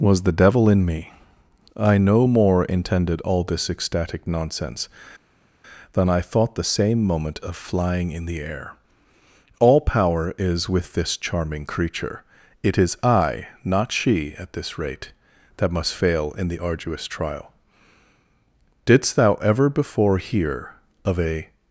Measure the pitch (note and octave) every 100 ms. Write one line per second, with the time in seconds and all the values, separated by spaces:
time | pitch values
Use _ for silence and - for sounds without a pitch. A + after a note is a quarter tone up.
0 | G#2 F#2+ F#2+ E2 F#2+ B2 A2 G2+ F2+ D#2+
1 | - - _ _ _ _ _ - G#2+ G2+
2 | G2 A2 B2+ A#2+ G2+ F#2 - F2+ F2 F#2
3 | E2+ E2 - F#2 F2 F2 - E2+ - F2
4 | E2 D#2+ - E2 D#2+ - D2+ - - -
5 | - - _ _ _ _ - - - -
6 | F#2 F2+ - A2+ A2+ - - - G#2 A#2
7 | G2+ E2 D#2 D#2 - F2 - F2+ F2+ F2+
8 | F2 D#2 E2+ E2 D2 C#2+ - - _ _
9 | _ _ _ _ _ _ A#2+ D3 - A#2
10 | F2+ E2 E2+ - F#2 E2+ - F#2 - -
11 | E2 - - F2 D#2+ D2+ D2 - E2+ -
12 | - - _ _ _ _ G#2 G2+ F2+ -
13 | B2 A2+ D#2 A1+ - - - F#2 A#2 -
14 | C3+ F#2+ D2 - E2+ - D2 - D2+ C2+
15 | - _ _ _ _ - F#2 E2+ - -
16 | F2+ E2 D2+ - F2+ E2+ F2 E2 - D#2
17 | - - D#2 D2 - _ _ _ _ _
18 | _ _ _ _ _ _ _ _ - A#2
19 | - - A2 - G2+ A2 C#3+ C#3+ C#3+ -
20 | G#2 F#2+ - A2 D#2 B1+ - - _ _
21 | G2+ F2 E2 D#2+ - _ _